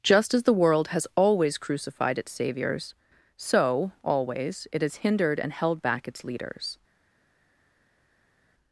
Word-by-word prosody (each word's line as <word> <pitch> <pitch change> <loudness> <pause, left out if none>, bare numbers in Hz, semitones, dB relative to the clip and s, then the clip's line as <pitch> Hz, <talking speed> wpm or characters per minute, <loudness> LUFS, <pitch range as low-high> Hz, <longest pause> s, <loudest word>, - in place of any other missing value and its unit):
Just 210 +3 +6
as 245 -1 +3
the 240 -5 +5
world 155 -2 +5
has 165 -2 -1
always 180 -6 +4
crucified 145 -1 -3
its - - -6
saviors, - - -4 0.4
so, 130 +9 +2
always, 130 +4 -2
it 155 0 -2
has 150 +7 -2
hindered 180 -8 +2
and 145 - -4
held 165 +2 -2
back 125 0 -1
its 125 - -12
leaders. 125 -2 -8
155 Hz, 130 wpm, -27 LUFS, 140-190 Hz, 0.4 s, Just